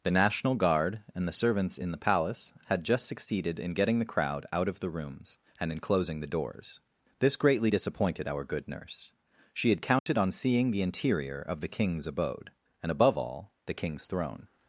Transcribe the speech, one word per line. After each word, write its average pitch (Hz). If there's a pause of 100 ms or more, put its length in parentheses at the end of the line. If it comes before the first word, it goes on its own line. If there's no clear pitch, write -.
The 87
National 107
Guard 92 (120)
and 90
the 85
servants 101
in 87
the 82
palace 95 (120)
had 90
just 117
succeeded 90
in 87
getting 107
the 113
crowd 73
out 90
of 95
the 95
rooms 76 (220)
and 82
in 80
closing 87
the 76
doors. 71 (400)
This -
greatly 120
disappointed 98
our 71
good 73
nurse. - (420)
She -
had 101
counted -
on 95
seeing 123
the 101
interior 73
of 85
the 85
king's 85
abode, 78 (320)
and 82
above 95
all, 67 (140)
the 85
king's 78
throne. 78 (200)